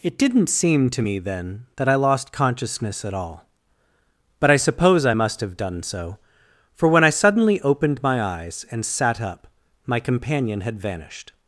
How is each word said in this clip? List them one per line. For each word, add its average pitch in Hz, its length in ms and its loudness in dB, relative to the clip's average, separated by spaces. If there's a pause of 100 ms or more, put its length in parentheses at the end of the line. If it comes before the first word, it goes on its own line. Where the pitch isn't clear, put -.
It 170 160 -6
didn't 247 300 4
seem 147 440 2
to 127 100 -4
me 101 200 -2
then 92 460 -8 (120)
that 131 120 0
I 135 60 4
lost 135 380 0
consciousness 120 720 -4
at 101 100 -6
all, 85 320 -8 (920)
but 143 100 4
I 147 60 8
suppose 165 500 4
I 117 80 4
must 110 280 0
have 95 160 -6
done 90 280 -6
so, 90 340 -8 (560)
for 165 140 2
when 160 160 6
I 156 60 6
suddenly 208 520 2
opened 143 400 0
my 131 180 0
eyes 85 520 -6
and 113 120 -6
sat 117 380 -2
up 92 240 -8 (400)
my 120 140 -2
companion 123 640 -2
had 110 180 -6
vanished. 90 540 -10 (140)